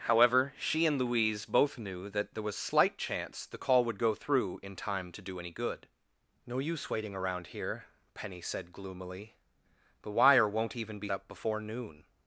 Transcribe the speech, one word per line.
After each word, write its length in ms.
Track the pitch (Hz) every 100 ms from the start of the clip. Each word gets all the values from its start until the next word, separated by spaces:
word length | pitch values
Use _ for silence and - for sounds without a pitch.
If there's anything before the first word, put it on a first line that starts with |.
However, 480 | - 113 120 123 139 -
she 300 | - 160 160
and 100 | 143
Louise 480 | 123 120 110 107
both 320 | - 117 143 -
knew 320 | 104 92 101
that 240 | 104 101
there 80 | 110
was 160 | 107 -
slight 400 | - 151 185 -
chance 480 | - 98 87 -
the 140 | - -
call 260 | - 127
would 140 | 117 104
go 160 | 117
through 440 | 104 - 139 101 92
in 120 | 98
time 360 | 98 - 98 90
to 100 | 87
do 180 | 95 90
any 120 | 87
good. 360 | 85 120 82 - _ _ _ _ _ -
"No 120 | 127
use 300 | 147 165 -
waiting 260 | 110 104
around 340 | 98 92 92 87
here," 360 | 110 95 117 - _ _
Penny 260 | - 101 90
said 320 | - 98 90
gloomily. 600 | 92 98 92 90 92 107 _ _ _ _ _ _ _
"The 100 | 107
wire 380 | 104 131 135 107
won't 260 | 107 113
even 260 | 123 107 104
be 100 | 104
up 160 | 98 -
before 320 | 98 113 107
noon." 460 | 107 117 107 76 _ _